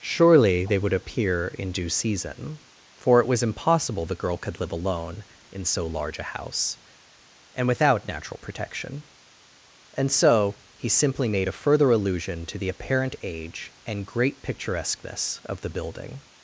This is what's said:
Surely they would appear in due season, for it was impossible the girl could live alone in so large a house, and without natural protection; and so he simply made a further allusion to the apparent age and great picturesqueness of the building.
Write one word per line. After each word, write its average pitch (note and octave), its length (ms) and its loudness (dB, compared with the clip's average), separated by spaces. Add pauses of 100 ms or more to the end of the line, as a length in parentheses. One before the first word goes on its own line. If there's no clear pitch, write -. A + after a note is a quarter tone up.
Surely A#2 600 6
they G2+ 140 2
would G2 140 2
appear F#2 560 0 (100)
in F#2+ 120 -4
due F2+ 160 -2
season, G#2+ 680 -4 (400)
for B2 220 6
it A#2 80 4
was B2 160 2
impossible A#2 640 0
the F#2 80 -4
girl F2+ 200 -2
could - 240 -8
live E2+ 120 -4
alone F2 520 -4 (280)
in G2 120 -8
so F2 220 -2
large D#2 320 -6
a - 160 -10
house, - 460 -6 (760)
and B2+ 140 -2
without B2 400 2
natural - 340 -10
protection; - 600 -10 (920)
and C#3 180 0
so A2 440 4 (200)
he - 140 -6
simply C3 400 0
made G2 200 2
a - 120 -6
further D3 320 6
allusion F#2 540 0
to - 120 -10
the F#2 120 -2
apparent C3 520 -2
age E2 520 -8 (120)
and G2+ 220 -4
great C3 340 0
picturesqueness - 1000 -6
of - 160 -6
the F2+ 100 -6
building. E2+ 520 -8 (220)